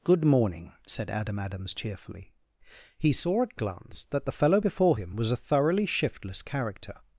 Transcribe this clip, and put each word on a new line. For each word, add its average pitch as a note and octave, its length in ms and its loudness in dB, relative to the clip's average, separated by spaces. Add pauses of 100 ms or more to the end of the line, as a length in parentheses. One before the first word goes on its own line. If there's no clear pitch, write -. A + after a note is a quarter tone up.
"Good E3+ 220 4
morning," G#2 480 2 (140)
said - 240 -4
Adam G#2 260 -4
Adams F#2+ 380 -6
cheerfully. F#2 580 -10 (640)
He D#3 140 2
saw F#3+ 320 2
at A3+ 120 -6
glance - 500 -6
that - 200 -4
the C3+ 60 -2
fellow E3 280 4
before F#3 400 4
him F#2 220 -6
was A2+ 160 0
a B2 60 2
thoroughly E3 500 2
shiftless - 560 -4
character. A2+ 580 -6 (180)